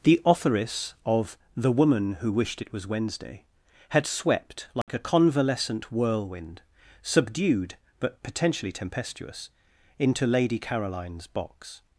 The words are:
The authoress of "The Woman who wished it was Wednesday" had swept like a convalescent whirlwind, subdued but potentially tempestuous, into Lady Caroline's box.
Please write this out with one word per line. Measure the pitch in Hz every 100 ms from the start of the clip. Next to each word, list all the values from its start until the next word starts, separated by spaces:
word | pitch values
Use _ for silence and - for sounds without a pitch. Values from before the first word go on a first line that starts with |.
The | 147 170
authoress | 175 170 151 107 113 - - -
of | - 113 107 - _
"The | - 127
Woman | 123 156 117 98
who | 95 113
wished | 104 110 -
it | -
was | 107 95
Wednesday" | 110 110 - - 101 _ _ _ _ _
had | 156 -
swept | - 170 120 _ - -
like | - -
a | 120
convalescent | - 170 165 143 135 123 - 110 -
whirlwind, | 113 117 110 98 90 82 85 _ _ _ _
subdued | - 170 110 131 190 110 90 - _ _
but | - -
potentially | - - 170 - 98
tempestuous, | - 92 - - - - - - _ _ _ _ _
into | 135 131
Lady | 127 127 123 113
Caroline's | - 120 98 92 90 85 -
box. | 104 85 _ - - _